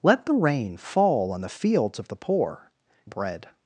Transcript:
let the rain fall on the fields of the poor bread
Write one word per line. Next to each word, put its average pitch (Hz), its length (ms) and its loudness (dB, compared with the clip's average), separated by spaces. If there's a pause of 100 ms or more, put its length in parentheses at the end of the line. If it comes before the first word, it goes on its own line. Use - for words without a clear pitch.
let 214 220 4
the 320 80 0
rain 143 440 0
fall 135 540 0
on 92 100 -4
the 92 80 -6
fields 160 500 0
of 98 80 -12
the - 80 -8
poor 123 560 -4 (320)
bread 95 440 -8 (180)